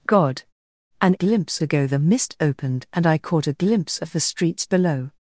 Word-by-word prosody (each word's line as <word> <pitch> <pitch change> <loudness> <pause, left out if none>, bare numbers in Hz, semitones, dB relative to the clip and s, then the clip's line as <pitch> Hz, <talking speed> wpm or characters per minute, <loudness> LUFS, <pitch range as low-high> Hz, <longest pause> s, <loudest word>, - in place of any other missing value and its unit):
"God! 180 - +3 0.6
An 185 -1 +5
glimpse 190 -1 0
ago 145 -3 +1
the 140 +1 -1
mist 205 - +2
opened 135 -4 -2
and 175 -1 0
I 160 -1 +5
caught 155 0 -2
a 145 - 0
glimpse 190 +2 0
of 165 - -9
the 165 - -2
streets 165 +2 -1
below. 160 -8 0
160 Hz, 180 wpm, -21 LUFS, 140-185 Hz, 0.6 s, An